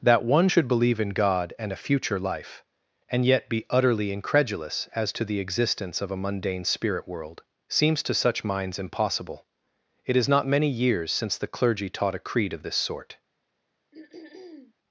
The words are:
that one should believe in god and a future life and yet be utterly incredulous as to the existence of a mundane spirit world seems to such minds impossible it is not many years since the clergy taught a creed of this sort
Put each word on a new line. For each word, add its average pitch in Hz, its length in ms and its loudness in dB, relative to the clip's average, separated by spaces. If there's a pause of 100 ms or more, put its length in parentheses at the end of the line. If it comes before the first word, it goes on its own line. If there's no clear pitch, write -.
that 120 220 6
one 156 240 6
should 165 220 4
believe 120 320 2
in 101 100 0
god 95 480 2
and 107 140 -6
a 92 40 -6
future 131 440 0
life 87 420 -6 (480)
and 123 140 2
yet 127 240 4
be 110 200 -2
utterly 117 440 2
incredulous 101 840 0
as 110 180 -2
to - 120 -4
the 101 160 -2
existence 95 600 -2
of 95 120 -4
a 95 40 -4
mundane 95 480 -4
spirit 95 440 -2
world 82 340 -8 (240)
seems 151 380 2
to 120 100 -2
such - 300 0
minds 95 340 -2
impossible 95 680 -4 (640)
it 123 80 0
is 123 140 4
not 139 180 4
many 143 220 2
years 117 420 0
since - 260 -4
the - 120 -6
clergy 104 400 0
taught 98 260 -2
a 95 60 -8
creed 104 320 -2
of 80 100 -8
this 82 160 -6
sort - 400 -6 (1700)